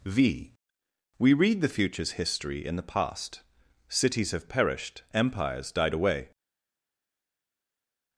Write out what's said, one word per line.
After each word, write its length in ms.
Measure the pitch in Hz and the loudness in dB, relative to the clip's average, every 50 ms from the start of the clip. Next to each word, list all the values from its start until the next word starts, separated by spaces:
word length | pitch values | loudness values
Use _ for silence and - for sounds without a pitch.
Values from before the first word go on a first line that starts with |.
| - | -8
V. 480 | 98 95 123 135 110 76 - - - _ _ _ _ _ _ _ _ _ _ _ _ _ _ | 0 2 4 4 4 2 -2 -10 -16 _ _ _ _ _ _ _ _ _ _ _ _ _ _
We 140 | 117 131 143 | 6 6 6
read 280 | 143 185 214 226 196 | 6 4 2 4 2
the 80 | 156 131 | 0 -2
future's 440 | - - 101 90 - - 82 - - | 2 0 0 0 0 -4 -6 -6 -4
history 520 | - 85 - - - - 71 71 71 - | -4 -4 -4 -4 -4 -6 -6 -6 -6 -6
in 100 | 76 85 | -4 -6
the 80 | 90 87 | -6 -6
past, 580 | - - 101 87 - - - - - - - _ _ _ _ _ _ _ _ _ | -4 -2 -2 -2 -2 -4 -10 -12 -12 -14 -18 _ _ _ _ _ _ _ _ _
Cities 440 | _ - - - 127 - 120 101 - | _ -2 0 0 2 2 0 -2 -2
have 160 | - 82 - | -4 -6 -8
perished, 560 | - - 131 113 80 67 - - - _ - _ _ - | -4 0 2 2 2 0 -4 -8 -14 _ -18 _ _ 0
empires 560 | 110 117 127 127 101 80 69 64 65 69 - - | 0 0 0 0 -2 -4 -4 -4 -6 -10 -6 0
died 200 | 87 80 80 - | 0 0 2 2
away. 380 | 80 90 101 80 69 64 - _ _ _ _ _ _ _ _ _ _ _ _ _ _ _ _ _ _ _ _ _ _ _ _ _ _ _ _ _ _ _ _ _ _ _ _ _ | 2 0 0 0 0 -6 -12 _ _ _ _ _ _ _ _ _ _ _ _ _ _ _ _ _ _ _ _ _ _ _ _ _ _ _ _ _ _ _ _ _ _ _ _ _